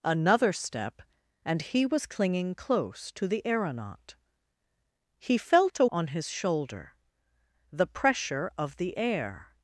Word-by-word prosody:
Another 190 +8 +4
step 175 - -6 0.4
and 165 0 -1
he 255 +11 +1
was 300 +2 0
clinging 180 -2 -1
close 250 +3 -2
to 205 -1 -3
the 215 +3 -1
aeronaut. 145 - -4 1.0
He 250 - +1
felt 355 - +4
a 260 - +8
on 170 -6 -2
his 160 +2 -5
shoulder, 160 - -4 0.8
the 180 +4 +1
pressure 235 - +1
of 150 -2 -5
the 180 0 -4
air. 205 - -3
185 Hz, 130 wpm, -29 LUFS, 160-235 Hz, 1.0 s, a